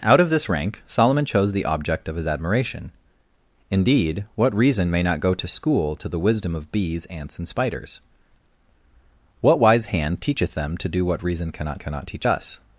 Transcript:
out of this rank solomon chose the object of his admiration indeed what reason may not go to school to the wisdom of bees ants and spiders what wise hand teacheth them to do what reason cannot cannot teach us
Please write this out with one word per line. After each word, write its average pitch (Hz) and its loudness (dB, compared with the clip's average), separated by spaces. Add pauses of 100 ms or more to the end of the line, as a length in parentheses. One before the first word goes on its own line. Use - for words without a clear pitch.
out 127 6
of 175 2
this 156 0
rank 85 -2
solomon 135 2
chose 101 2
the 98 -2
object 78 -2
of 80 -6
his 82 -2
admiration 85 -4 (760)
indeed 95 2 (100)
what 113 2
reason 104 2
may 87 2
not 87 0
go 92 2
to - -8
school 85 -2
to - -8
the 82 -2
wisdom 95 0
of 76 -10
bees 85 -2
ants 78 -10
and 87 -6
spiders - -6 (1400)
what 156 6
wise 113 6
hand 80 -2
teacheth - -2
them 76 -4
to - -6
do 90 0
what 87 0
reason 85 -2
cannot 76 -8
cannot 73 -8
teach - -6
us - -2 (200)